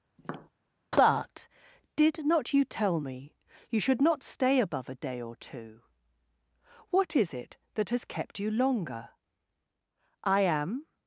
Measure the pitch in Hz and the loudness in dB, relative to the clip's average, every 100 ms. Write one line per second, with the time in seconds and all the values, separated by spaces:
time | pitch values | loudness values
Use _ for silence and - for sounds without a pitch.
0 | _ _ - - - _ _ _ _ - | _ _ -14 -14 -16 _ _ _ _ 4
1 | 226 139 - - - _ - _ _ - | 6 4 -4 -16 -20 _ -20 _ _ 2
2 | 311 320 294 330 240 277 269 - 208 165 | 2 2 0 0 2 2 2 0 0 0
3 | 139 127 139 _ _ - _ 220 - 247 | -4 -10 -14 _ _ -20 _ 0 2 4
4 | 294 294 - - 254 269 190 139 127 131 | 4 2 -6 -2 2 2 2 -4 -6 -8
5 | 135 127 117 117 - 127 113 113 _ _ | -6 -6 -8 -10 -12 -12 -14 -18 _ _
6 | _ _ _ _ _ _ _ - _ 370 | _ _ _ _ _ _ _ -20 _ 0
7 | 370 285 185 127 - - _ - 214 240 | 2 0 0 -4 -12 -20 _ -6 -2 -4
8 | - 175 - - 208 214 262 247 151 117 | -4 -8 -8 -6 -4 0 0 0 -4 -8
9 | 113 _ _ _ _ _ _ _ _ _ | -12 _ _ _ _ _ _ _ _ _
10 | _ _ 202 196 190 151 151 254 320 _ | _ _ 0 2 2 2 -2 -6 -8 _